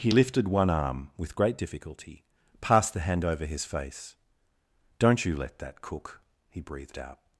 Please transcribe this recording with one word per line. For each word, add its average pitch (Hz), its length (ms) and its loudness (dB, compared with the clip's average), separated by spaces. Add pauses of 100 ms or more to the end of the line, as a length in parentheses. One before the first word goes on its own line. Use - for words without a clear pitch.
He 120 80 2
lifted 123 400 4
one 95 220 4
arm 69 480 -2
with 82 180 -8
great 117 240 0
difficulty, 78 640 -12 (360)
passed 110 340 4
the 92 60 -4
hand 87 240 0
over 78 220 -2
his 76 200 -8
face; - 480 -10 (880)
"Don't 120 260 4
you 82 100 -2
let 67 220 -8
that - 240 -14
cook..." - 380 -14 (300)
he 92 100 -12
breathed 69 400 -12
out. 65 220 -14 (200)